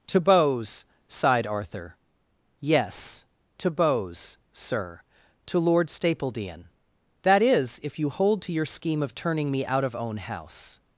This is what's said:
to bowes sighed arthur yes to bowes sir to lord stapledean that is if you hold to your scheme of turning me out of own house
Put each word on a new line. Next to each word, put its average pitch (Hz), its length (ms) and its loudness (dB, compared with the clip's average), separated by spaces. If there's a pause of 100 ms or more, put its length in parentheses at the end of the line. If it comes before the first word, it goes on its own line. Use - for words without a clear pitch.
to - 120 2
bowes 151 640 4 (220)
sighed 123 400 2
arthur 101 500 -6 (600)
yes 135 680 -2 (320)
to 180 140 -2
bowes 127 680 0 (160)
sir 90 480 -6 (460)
to 180 120 0
lord 170 300 4
stapledean 110 800 -4 (540)
that 196 200 6
is 180 400 2
if 147 160 -8
you 147 100 0
hold 196 340 0
to 180 100 -6
your 156 120 0
scheme 151 380 -2
of 131 120 -4
turning 156 360 -2
me 135 140 0
out 135 200 0
of 117 100 -4
own 110 220 -4
house - 640 -12 (160)